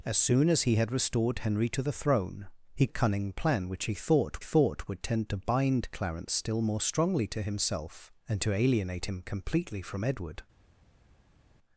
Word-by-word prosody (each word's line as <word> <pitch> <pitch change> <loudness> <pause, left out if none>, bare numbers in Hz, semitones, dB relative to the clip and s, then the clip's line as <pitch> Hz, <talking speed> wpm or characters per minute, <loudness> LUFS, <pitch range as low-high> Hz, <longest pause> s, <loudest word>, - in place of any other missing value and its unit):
As 110 -4 0
soon 135 +5 +6
as 165 - +5
he 120 -4 +3
had 115 +1 +1
restored 125 -2 +1
Henry 110 +1 0
to 135 +3 -2
the 145 +1 -2
throne, 100 -10 0 0.3
he 135 0 +3
a - - -10
cunning 100 -5 -1
plan 145 - 0
which 95 0 -5
he 110 - -1
thought 145 +5 +1
thought 150 -6 +2
would 100 -2 -7
tend 110 -3 -2
to 100 - -2
bind 125 +2 +1
Clarence 90 -2 -4
still 110 0 0
more 110 -2 -1
strongly 160 - +2
to 110 - -5
himself, 105 0 -3 0.2
and 105 -4 -2
to 110 - +2
alienate 95 -6 +1
him 90 -1 -6
completely 105 - -4
from 100 +3 -7
Edward. 105 - -4
110 Hz, 180 wpm, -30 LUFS, 100-130 Hz, 0.3 s, soon